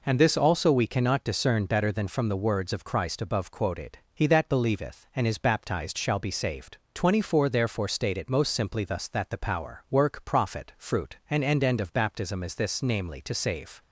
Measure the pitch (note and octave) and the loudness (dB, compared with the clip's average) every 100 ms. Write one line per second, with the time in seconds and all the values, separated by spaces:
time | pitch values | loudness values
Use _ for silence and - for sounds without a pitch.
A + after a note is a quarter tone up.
0 | - C3 D#3+ - D3 E3+ E3+ C3 A#2 C3 | 0 4 4 6 4 4 4 4 2 2
1 | B2 C3+ - - C3+ A2+ G2 A2 G#2 G#2 | 2 0 -2 0 2 2 2 0 0 -2
2 | G2 - A2+ G2 G#2+ G2 F#2 G2 - A#2 | -2 -2 0 0 0 0 -2 -6 -2 -2
3 | F2 - G#2+ G#2 F#2 - G#2 E2 D2 - | -2 -6 -2 -2 -4 -4 -2 -2 -10 -16
4 | _ _ D3+ D#3+ - C3+ A#2+ G#2 C2 - | _ _ 4 4 4 0 2 -2 -6 -12
5 | _ - A#2 A2 B2 A2 - F2+ D2+ - | _ -2 0 2 0 0 -2 -6 -4 -6
6 | - G2+ G2 - F#2 C2+ - - _ - | -2 -2 -4 -4 -4 -6 -12 -20 _ 0
7 | F3 G#3+ - D#3+ C#3 A#2+ A#2 - G2+ - | 2 2 2 2 4 2 0 0 -4 -2
8 | G#2+ F#2 - B2+ D3+ - G#2 A2 G2+ F2+ | -2 -2 0 0 0 -2 -2 -2 -4 -4
9 | - A2 F#2+ - - F2 D#2 A2+ _ C3+ | -4 -4 -4 -4 -2 -4 -6 -14 _ 2
10 | C#3+ - - C3+ G2+ D#2 - - - A2+ | 2 -2 0 0 0 -4 -12 -18 -2 -2
11 | D2+ - _ D3 C#3 D3 C3 A#2+ F#2+ B2 | -2 -16 _ 0 2 2 2 2 0 0
12 | G#2+ - F#2+ F#2+ F2 - G#2+ - C3 G#2+ | -2 -2 -6 -4 -6 -4 -4 0 0 0
13 | F2 C#2 - - A2+ D#2+ - - _ | -2 -10 -6 -2 -2 -4 -8 -18 _